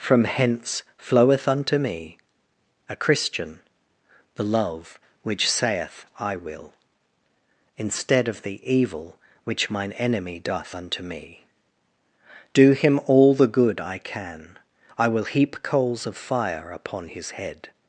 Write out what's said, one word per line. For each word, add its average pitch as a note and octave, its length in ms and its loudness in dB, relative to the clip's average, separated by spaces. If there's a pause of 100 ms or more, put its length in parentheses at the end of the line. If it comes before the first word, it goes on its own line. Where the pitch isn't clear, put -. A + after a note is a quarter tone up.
From B2 220 4
hence A#2 580 -2 (160)
floweth C3 500 4
unto C#3 300 0
me, E2 400 -6 (720)
a G#2+ 60 -8
Christian, - 640 -2 (720)
the A2+ 80 -4
love G#2 560 -2 (220)
which G#2+ 280 -2
saith, G2+ 580 -2 (100)
"I G2+ 180 -4
will, D#2 380 -12 (1040)
instead A#2 500 -2
of G#2 140 -8
the G2+ 180 -10 (100)
evil F#2 500 -2 (240)
which - 260 -4
mine G2+ 240 -4
enemy F#2+ 460 -2
doth - 360 -6
unto F2+ 300 -10
me, E2 460 -14 (1040)
do C#3 180 10
him C#3+ 360 2
all C3+ 280 8
the C3+ 100 6
good A2 360 2
I F#2 180 -8
can; E2+ 640 -12 (400)
I A#2 80 4
will A2+ 160 0
heap C#3 400 0
coals B2 420 -2
of G#2+ 100 -8
fire F2 540 -4
upon F2 380 -10
his E2 260 -14
head." - 380 -12 (200)